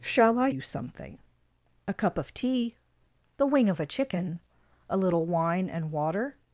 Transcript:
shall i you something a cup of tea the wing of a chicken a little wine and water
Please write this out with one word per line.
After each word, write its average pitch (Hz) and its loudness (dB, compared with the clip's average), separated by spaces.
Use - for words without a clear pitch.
shall 233 4
i 262 2
you 262 -6
something - -10
a 196 -4
cup - -2
of - -6
tea 247 -2
the 277 4
wing 262 4
of 175 0
a 151 -2
chicken 175 -4
a 190 0
little 170 2
wine 170 0
and 160 -4
water 165 -2